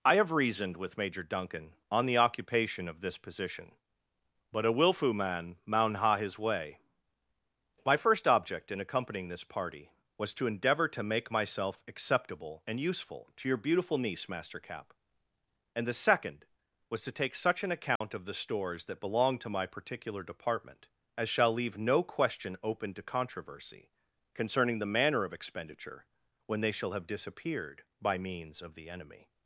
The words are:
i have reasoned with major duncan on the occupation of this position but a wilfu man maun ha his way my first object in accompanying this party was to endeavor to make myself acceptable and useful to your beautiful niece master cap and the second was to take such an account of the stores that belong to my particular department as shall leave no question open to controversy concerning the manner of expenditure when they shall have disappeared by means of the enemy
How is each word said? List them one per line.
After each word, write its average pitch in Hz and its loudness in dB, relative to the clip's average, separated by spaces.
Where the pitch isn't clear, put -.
i 147 8
have 196 6
reasoned 104 2
with 90 -6
major 98 -2
duncan 85 -6
on 117 4
the 123 4
occupation 117 2
of 82 -10
this 90 -4
position 90 -8
but 110 0
a 113 6
wilfu 147 4
man 87 -2
maun 110 2
ha 107 4
his 101 -6
way 95 -2
my 139 6
first 220 4
object 104 4
in 98 -4
accompanying 104 -2
this 87 -8
party 80 -6
was 107 -2
to 127 -2
endeavor 131 2
to 123 -4
make 110 -2
myself 101 -2
acceptable 85 -2
and 113 -4
useful 139 -6
to - -6
your 131 2
beautiful 156 0
niece 107 -4
master 87 -8
cap - -14
and 117 -2
the 120 0
second 92 2
was 113 -4
to 127 -6
take 135 -2
such - 2
an 190 -4
account 117 -2
of 92 -8
the 95 -6
stores 92 -4
that - -8
belong 120 2
to 117 -8
my 95 -2
particular 104 -8
department 85 -6
as 113 -4
shall 117 4
leave 117 -2
no 123 4
question 120 -2
open 110 -4
to 101 -12
controversy 73 -6
concerning 120 2
the 104 -2
manner 123 2
of 85 -8
expenditure - -12
when 107 0
they 110 2
shall 101 -2
have 98 -4
disappeared 101 -6
by 98 2
means 90 -8
of 82 -14
the 80 -16
enemy 87 -14